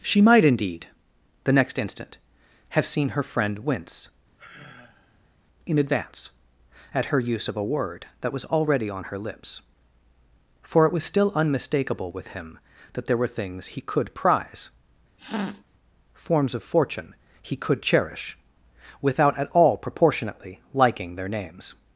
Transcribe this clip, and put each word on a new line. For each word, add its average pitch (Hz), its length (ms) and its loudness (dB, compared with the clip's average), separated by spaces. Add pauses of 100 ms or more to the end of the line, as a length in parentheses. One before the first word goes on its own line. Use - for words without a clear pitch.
She - 160 2
might 220 240 8
indeed, 107 440 2 (560)
the 135 100 2
next 135 240 2
instant, - 400 -8 (520)
have 151 180 0
seen 147 220 0
her 139 120 -4
friend 104 380 -2
wince, 113 500 -6 (1600)
in 156 120 0
advance, 139 520 -4 (640)
at 131 120 0
her 143 140 2
use 117 280 -2
of 104 80 -6
a 104 80 -2
word 107 420 -6 (140)
that 127 140 -4
was 135 100 -6
already 147 460 0
on 95 140 -8
her 98 140 -8
lips; - 440 -10 (1000)
for - 240 4
it 156 80 2
was 165 100 -2
still 202 320 2
unmistakable 135 800 -2
with 92 160 -10
him 82 300 -14 (340)
that - 140 -8
there 123 100 2
were 120 120 0
things 92 400 -8
he - 120 -10
could - 340 -4
prize, - 540 0 (1500)
forms 143 400 0
of 113 80 -6
fortune - 520 0 (280)
he - 120 -6
could - 280 -2
cherish, - 560 0 (640)
without 139 340 4
at 143 140 -4
all 156 240 6
proportionately - 840 -2 (100)
liking 113 460 0
their 95 100 -6
names. 95 460 -8 (220)